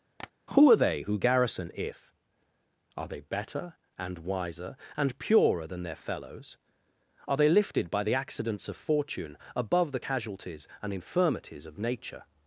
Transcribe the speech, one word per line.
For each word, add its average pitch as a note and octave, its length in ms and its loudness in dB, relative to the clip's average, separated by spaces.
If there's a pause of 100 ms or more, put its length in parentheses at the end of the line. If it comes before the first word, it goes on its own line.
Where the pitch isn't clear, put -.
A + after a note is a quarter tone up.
(520)
Who C#4+ 180 10
are G#3+ 60 10
they F2 260 2
who G2+ 160 0
garrison B2 580 2
if? - 380 -8 (800)
Are D#2+ 120 -8
they D#2 120 -8
better, A2 560 -6 (220)
and F2+ 220 -6
wiser, F2 580 -4 (180)
and C#3+ 220 -2
purer A#2 500 4
than F2 160 -6
their E2 120 -6
fellows? D#2 600 -10 (720)
Are C#3 80 0
they D3+ 140 4
lifted D#3+ 400 2
by G#2 140 0
the G#2+ 100 2
accidents A2+ 540 -4
of F#2+ 80 -6
fortune G2 640 -2 (180)
above C#3+ 360 0
the B2+ 80 -4
casualties G2+ 680 -6 (160)
and G#2 100 -2
infirmities F#2+ 720 -2
of D#2 140 -12
nature? A#2 460 -6 (220)